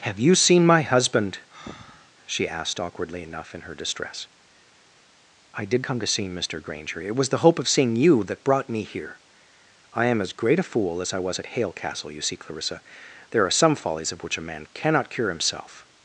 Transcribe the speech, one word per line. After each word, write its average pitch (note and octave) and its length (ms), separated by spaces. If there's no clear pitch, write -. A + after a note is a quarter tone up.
"Have G2+ 180
you C#3+ 140
seen F3+ 320
my E3 160
husband?" B2 560
she - 220
asked, D#2+ 320
awkwardly F2 420
enough, D#2+ 320
in E2+ 60
her D#2 160
distress. - 500
"I - 100
did B2 200
come B2+ 200
to G2+ 80
see G2+ 180
Mister F2 320
Granger. D2+ 420
It G2+ 140
was C3 140
the C3 160
hope E3 160
of B2+ 80
seeing B2 260
you B2 300
that F#2+ 180
brought C3+ 260
me A2+ 140
here. - 380
I A#2 120
am A#2 140
as F#2 120
great B2+ 260
a F3+ 60
fool F2+ 360
as F2+ 120
I F#2+ 80
was F2+ 180
at - 160
Hale G#2+ 160
Castle, D2+ 400
you D2+ 100
see, - 140
Clarissa. - 480
There G#2 160
are E2+ 40
some D#3 260
follies D#2+ 340
of F2 140
which - 120
a E2 120
man D2+ 260
cannot D3+ 340
cure A2+ 200
himself." - 580